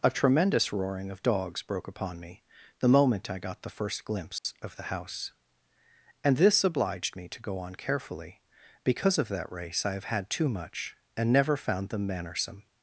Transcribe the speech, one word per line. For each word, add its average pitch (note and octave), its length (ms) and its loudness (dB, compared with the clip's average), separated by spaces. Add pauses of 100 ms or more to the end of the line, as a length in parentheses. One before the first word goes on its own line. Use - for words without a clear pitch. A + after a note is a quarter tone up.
A C3 60 6
tremendous C#3+ 640 4
roaring F#2+ 380 -2
of F#2+ 100 -10
dogs F#2+ 400 0
broke - 260 -6
upon F2+ 320 -6
me F2 220 -14 (380)
the C3 80 4
moment B2+ 420 6
I F#2+ 80 -4
got F#2 240 -6
the - 80 -8
first - 340 -6
glimpse - 560 -6
of - 160 -10
the - 140 -10
house; - 420 -8 (920)
and C#3 140 6
this F3+ 260 6
obliged F#2+ 560 -2
me F2+ 100 -8
to - 160 -12
go F#2+ 160 -4
on F#2 160 -8
carefully, - 680 -6 (440)
because F3 340 2
of B2 80 0
that F#2 240 -4
race F2 340 -6
I G2 100 0
have G2 100 -6
had G2+ 240 -4
too - 180 0
much, - 480 -6 (220)
and A#2 160 4
never C#3 240 4
found G2 320 -2
them G2+ 180 -2
mannersome. F#2 560 -6 (200)